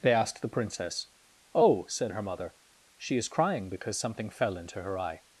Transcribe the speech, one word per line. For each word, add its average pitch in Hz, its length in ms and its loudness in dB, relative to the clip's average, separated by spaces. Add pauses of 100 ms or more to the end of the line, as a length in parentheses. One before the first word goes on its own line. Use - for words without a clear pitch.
they 127 100 6
asked 113 300 2
the 120 60 -4
princess. 98 640 -4 (440)
"Oh," 120 320 6
said - 240 -4
her 104 140 -6
mother, 90 320 -6 (420)
"she - 200 -2
is 113 100 0
crying 160 420 0
because 98 300 -6
something 110 320 -6
fell 101 260 0
into 87 240 -10
her 95 160 -4
eye." 90 240 -6 (200)